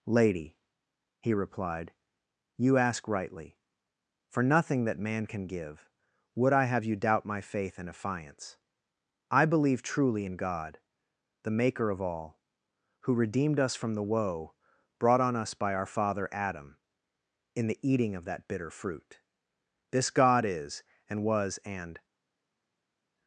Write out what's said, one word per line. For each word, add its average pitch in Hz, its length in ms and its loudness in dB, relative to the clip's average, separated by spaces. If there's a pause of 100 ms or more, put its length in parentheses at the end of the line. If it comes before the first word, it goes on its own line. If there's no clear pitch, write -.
"Lady," 107 520 2 (600)
he 117 140 -2
replied, 87 600 -4 (640)
"you 131 180 4
ask 123 320 0
rightly. 92 500 -6 (720)
For - 120 -2
nothing 135 440 2
that 104 120 -2
man 107 300 -4
can 98 180 -8
give 82 440 -10 (440)
would 127 200 2
I 135 120 4
have 120 180 0
you 110 120 0
doubt 110 280 2
my 101 160 -4
faith 98 380 -6
and 90 100 -10
affiance. 85 720 -10 (720)
I 139 160 6
believe 147 380 4
truly 117 420 0
in 92 140 -6
God, 85 420 -6 (640)
the 110 80 -2
Maker 117 380 2
of 95 120 -4
all, 82 380 -6 (640)
who 131 120 0
redeemed 123 460 2
us 131 160 0
from 113 180 -4
the 104 100 -2
woe 101 500 -2 (460)
brought 123 200 6
on 127 160 2
us 113 180 -4
by 101 200 -2
our 95 140 -2
father 101 440 -2
Adam, 85 480 -6 (760)
in 117 120 -2
the 110 140 -2
eating 123 340 0
of 87 100 -10
that 90 220 -8
bitter 87 220 -6
fruit. - 500 -10 (720)
This 127 180 0
God 123 360 6
is 80 360 -4 (280)
and 104 160 -2
was 104 400 0
and 90 340 -10 (1300)